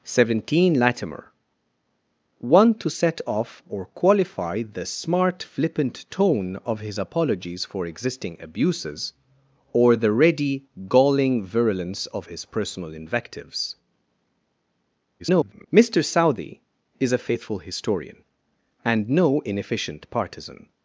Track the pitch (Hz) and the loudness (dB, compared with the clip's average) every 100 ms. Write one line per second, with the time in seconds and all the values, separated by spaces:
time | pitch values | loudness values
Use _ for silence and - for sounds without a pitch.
0 | - - 113 113 - 156 180 147 123 117 | -2 2 2 2 0 2 4 4 2 2
1 | 85 73 - _ _ _ _ _ _ _ | -8 -10 -16 _ _ _ _ _ _ _
2 | _ _ _ _ 123 170 226 220 156 - | _ _ _ _ 4 6 6 4 -4 0
3 | 165 160 - 107 117 - _ 101 92 - | 0 0 -4 -2 -4 -10 _ -10 -8 2
4 | 180 208 180 - 87 95 110 98 - - | 4 4 2 -4 -4 -4 -6 -8 -8 -8
5 | 160 180 185 180 - - 160 160 131 - | -2 0 0 -2 -10 -4 -2 0 -4 -4
6 | - - 196 123 92 95 117 110 107 101 | -14 0 2 2 -2 -6 -6 -6 -6 -6
7 | 95 165 156 98 87 90 - 98 85 80 | -4 -2 0 -2 -4 -8 -8 -6 -6 -6
8 | 127 - 95 82 80 90 160 160 78 73 | -6 -6 -10 -10 -12 -2 -2 -2 -8 -8
9 | - _ _ _ _ _ _ 120 120 120 | -12 _ _ _ _ _ _ 4 4 6
10 | 110 110 - 143 143 135 _ 92 95 127 | 2 4 4 4 -2 -4 _ -16 2 4
11 | 139 139 135 123 95 110 117 95 87 98 | 6 2 2 0 -2 0 0 0 -4 -8
12 | - 104 - 85 - 110 98 - 82 78 | -8 -10 -10 -16 -8 -6 -6 -8 -12 -12
13 | 80 120 - - - - - - _ _ | -6 -6 -6 -16 -12 -8 -8 -10 _ _
14 | _ _ _ _ _ _ _ _ _ _ | _ _ _ _ _ _ _ _ _ _
15 | _ _ - 180 104 - - 190 240 175 | _ _ 2 2 2 -8 2 4 4 0
16 | 147 170 165 117 80 - _ _ _ _ | 0 2 2 0 -8 -14 _ _ _ _
17 | 127 123 - 117 - 101 - - - 95 | 0 0 -2 -4 -4 -8 -8 -8 -4 -4
18 | 69 - _ _ _ _ _ _ 117 110 | -6 -18 _ _ _ _ _ _ -2 0
19 | 107 151 165 143 - 101 - 110 - 78 | 0 2 4 2 -2 -6 -4 -6 -6 -12
20 | - 120 92 - 78 64 - _ | -6 -4 -4 -8 -18 -20 -20 _